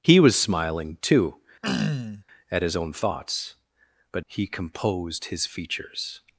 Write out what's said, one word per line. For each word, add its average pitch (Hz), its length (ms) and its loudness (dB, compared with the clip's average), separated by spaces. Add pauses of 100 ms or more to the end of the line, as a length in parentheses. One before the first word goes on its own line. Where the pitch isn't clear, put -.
He 175 180 10
was 139 160 8
smiling, 82 640 -2
too, 95 360 2 (1120)
at 87 120 0
his 85 140 -2
own 82 160 -2
thoughts. - 640 -6 (560)
But 90 140 -6
he 101 200 -4
composed 87 800 -6
his - 200 -6
features. - 760 -10 (160)